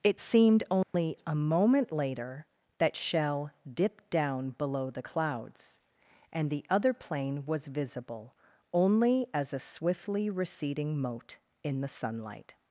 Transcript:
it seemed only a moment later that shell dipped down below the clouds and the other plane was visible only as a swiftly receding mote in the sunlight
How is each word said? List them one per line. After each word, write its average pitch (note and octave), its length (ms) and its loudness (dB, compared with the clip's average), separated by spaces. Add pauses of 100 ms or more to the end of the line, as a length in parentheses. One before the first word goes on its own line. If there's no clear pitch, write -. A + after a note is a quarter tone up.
it G#3 160 2
seemed A3 540 6
only F3+ 460 0 (100)
a D#3 80 -2
moment F3+ 560 4
later C3 540 -4 (340)
that D#3+ 160 2
shell D3 560 -2 (200)
dipped F3+ 380 -2
down C3+ 420 0
below C3+ 400 -2
the B2+ 120 -8
clouds B2+ 800 -6 (520)
and D#3 200 -2
the D3 180 -4
other G#3 240 2
plane C#3 540 -4
was D#3 220 -4
visible B2+ 680 -8 (400)
only A3+ 580 4
as C#3+ 220 -2
a C3 40 -4
swiftly G3+ 680 -4
receding D3+ 720 -4
mote A#2+ 360 -6 (260)
in C3+ 180 -2
the C#3 80 -4
sunlight A2 680 -8 (140)